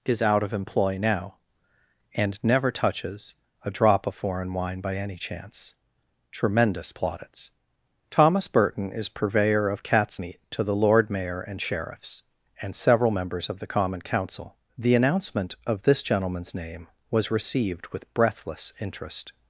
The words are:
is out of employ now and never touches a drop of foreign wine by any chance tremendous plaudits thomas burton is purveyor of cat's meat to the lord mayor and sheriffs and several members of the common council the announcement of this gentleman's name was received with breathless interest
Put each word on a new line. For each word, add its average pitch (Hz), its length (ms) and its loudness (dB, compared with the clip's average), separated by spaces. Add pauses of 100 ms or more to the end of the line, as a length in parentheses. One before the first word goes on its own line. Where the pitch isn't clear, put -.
is 117 180 0
out 107 200 4
of 101 100 -4
employ 98 460 0
now 95 380 0 (800)
and 101 260 0
never 127 300 4
touches - 640 -4 (280)
a 104 60 -2
drop 101 380 4
of 98 80 -4
foreign 92 400 -4
wine 92 260 -4
by 98 160 -4
any 98 220 -6
chance - 580 -10 (560)
tremendous 104 640 2
plaudits - 580 -6 (640)
thomas 170 340 4
burton 101 460 0
is 110 160 -6
purveyor 107 600 0
of 101 140 -4
cat's - 380 2
meat 87 320 -10
to - 140 -2
the 101 120 0
lord 107 340 6
mayor 92 300 -4
and 98 220 -8
sheriffs - 640 -8 (380)
and 98 140 -6
several 117 340 4
members 90 380 -4
of 95 120 -8
the 101 80 -12
common 92 340 -2
council - 560 -6 (200)
the 120 180 4
announcement 123 600 0 (100)
of 110 180 -4
this 139 180 4
gentleman's 92 520 -2
name 82 340 -10 (220)
was 110 220 0
received 107 560 0
with - 260 -10
breathless - 680 0
interest - 500 -6 (180)